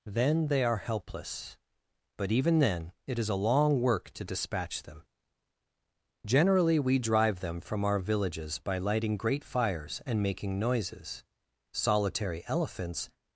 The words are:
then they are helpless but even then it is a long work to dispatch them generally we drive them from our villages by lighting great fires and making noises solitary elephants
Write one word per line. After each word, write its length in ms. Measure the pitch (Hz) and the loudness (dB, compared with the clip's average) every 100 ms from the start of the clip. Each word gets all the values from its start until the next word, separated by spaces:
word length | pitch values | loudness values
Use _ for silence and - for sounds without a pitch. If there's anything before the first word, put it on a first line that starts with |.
then 420 | - 104 131 160 156 | -2 2 2 2 2
they 160 | 139 | 2
are 140 | 123 110 | 2 0
helpless 800 | - 110 - 82 - - - - _ _ _ _ _ - | 0 -4 -4 -10 -8 -10 -12 -18 _ _ _ _ _ -4
but 140 | 95 | 0
even 260 | 117 143 165 | 2 4 4
then 340 | 127 87 82 _ | 4 2 -6 _
it 140 | - 117 | -6 -2
is 100 | 107 | 0
a 120 | 98 | 0
long 400 | 104 135 151 139 | 2 4 4 2
work 280 | 123 104 - | 2 0 -4
to 140 | - | -12
dispatch 580 | 92 92 - 95 85 - | -8 -6 -4 -4 -4 -8
them 220 | - 78 - _ _ _ _ _ _ _ _ _ _ _ | -12 -18 -20 _ _ _ _ _ _ _ _ _ _ _
generally 540 | 104 127 185 190 165 160 | 2 4 4 4 4 4
we 180 | 127 131 | 4 2
drive 420 | 113 110 110 95 | 4 4 4 0
them 220 | 87 85 | -4 -6
from 240 | - 107 | -4 -2
our 140 | 101 101 | 0 0
villages 580 | 92 107 95 80 78 - | 0 0 0 -4 -8 -6
by 220 | - 92 | -4 -2
lighting 380 | 95 107 107 104 | 0 0 0 -2
great 260 | 113 - | -2 -2
fires 580 | - 127 110 85 76 - | -2 -2 0 -2 -6 -10
and 160 | - 110 | -4 0
making 360 | 101 95 98 95 | 0 -2 -4 -2
noises 640 | 113 127 95 - - - _ _ _ _ _ | 0 0 -2 -10 -14 -14 _ _ _ _ _
solitary 720 | - - 107 101 - 101 82 - | -4 2 2 2 -2 -4 -4 -2
elephants 600 | 143 156 - 87 82 - _ _ | -2 -2 -4 -6 -6 -8 _ _